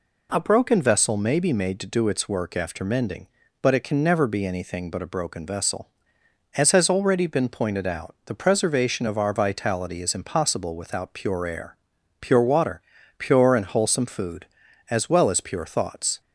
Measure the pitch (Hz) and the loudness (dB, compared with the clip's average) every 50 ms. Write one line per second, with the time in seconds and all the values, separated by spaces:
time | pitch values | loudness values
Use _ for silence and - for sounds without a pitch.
0 | _ _ _ _ _ _ - 170 - - 208 233 254 - 247 190 127 123 107 - | _ _ _ _ _ _ -2 -2 2 4 4 4 6 4 2 4 4 4 4 4
1 | - - 110 101 101 113 139 175 180 185 131 101 95 92 95 101 - 98 - 120 | 2 0 0 0 0 0 0 2 0 0 0 0 0 -2 -2 -4 -8 -4 -2 0
2 | 113 107 92 - - - 101 92 87 - - 90 85 85 - - 95 98 117 131 | 0 2 0 -2 -4 -4 -2 -4 -4 -4 -4 -4 -4 -4 -6 -6 -4 -2 0 0
3 | 123 98 82 - - _ _ _ _ _ _ _ - 135 131 127 - - 143 143 | -2 -2 -4 -8 -12 _ _ _ _ _ _ _ 2 2 2 2 0 -2 -2 0
4 | 147 165 175 160 147 113 104 104 98 92 90 90 90 - - 90 87 85 85 90 | 2 2 2 2 2 0 0 -2 -2 -2 -4 -6 -6 -6 -8 -6 -6 -6 -6 -8
5 | 90 85 - 95 87 82 - 87 80 76 98 101 95 - - - - _ _ _ | -8 -6 -6 -6 -6 -6 -8 -12 -8 -8 -6 -4 -4 -4 -6 -6 -14 _ _ _
6 | _ _ _ _ _ _ _ _ _ _ - - 147 - - 185 170 - 180 190 | _ _ _ _ _ _ _ _ _ _ -2 0 2 4 4 4 4 4 2 2
7 | 196 196 190 180 180 165 - 143 127 123 - - 120 107 101 98 92 92 85 80 | 2 2 2 0 0 0 0 -2 -2 -2 -2 -2 -2 -2 -2 -2 -4 -4 -6 -6
8 | 82 - _ _ _ - 107 - - 185 196 196 - 175 147 131 123 123 - - | -10 -14 _ _ _ -12 -12 0 2 2 2 4 2 0 2 2 0 0 0 -2
9 | 120 110 104 107 104 104 101 - 104 101 98 - - 107 95 90 92 85 87 85 | -4 -2 0 0 0 0 2 2 0 0 0 -2 -2 -2 -2 -2 -4 -6 -8 -6
10 | 90 90 - 101 90 - - 165 151 - - 101 87 85 82 85 85 - - 95 | -6 -6 -6 -6 -8 -2 -2 0 0 0 -2 -4 -6 -6 -8 -8 -10 -8 -8 -8
11 | 90 - _ - - 107 95 87 87 85 82 82 - - - _ _ _ _ _ | -8 -8 _ -8 -4 -4 -2 -2 -4 -4 -6 -8 -10 -14 -18 _ _ _ _ _
12 | _ _ _ _ - - 135 120 120 123 139 160 160 101 87 - _ _ _ - | _ _ _ _ 0 4 4 4 6 4 2 2 0 -2 -6 -10 _ _ _ -20
13 | _ _ _ _ - - 143 131 127 127 127 117 98 - - 117 110 - - 131 | _ _ _ _ 0 4 6 6 6 6 6 4 0 0 0 0 2 2 0 -2
14 | 123 117 - - 98 87 85 85 - _ _ _ _ _ _ _ _ - 117 113 | -2 -4 -4 -6 -6 -6 -8 -12 -16 _ _ _ _ _ _ _ _ -4 -2 -2
15 | - - 160 175 156 - - - _ - - 87 82 - - - 98 87 - - | 0 2 4 4 4 4 2 -2 _ -4 -8 -8 -8 -4 -4 -4 -4 -4 -8 -6
16 | - - - - _ _ | -6 -6 -6 -8 _ _